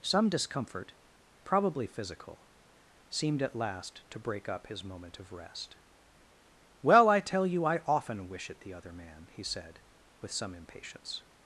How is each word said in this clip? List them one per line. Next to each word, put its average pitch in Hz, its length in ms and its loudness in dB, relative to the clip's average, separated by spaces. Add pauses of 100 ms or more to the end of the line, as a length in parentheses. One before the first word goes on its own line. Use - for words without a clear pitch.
Some 214 280 4
discomfort, - 640 -4 (500)
probably 185 440 2
physical, - 600 -10 (600)
seemed 151 320 0
at 131 140 -2
last 101 540 -6
to 113 100 -10
break 107 300 -4
up 95 180 -6
his 98 160 -10
moment 90 360 -12
of 92 120 -16
rest. - 460 -12 (1040)
"Well, 220 260 10
I 208 120 8
tell 190 260 0
you, 175 200 2
I 165 200 2
often 117 420 0
wish 92 220 -10
it - 120 -12
the 95 120 -12
other 87 180 -12
man," 85 400 -16
he 107 120 -12
said, - 380 -8 (380)
with 104 120 -8
some 95 240 -4
impatience. - 680 -12 (220)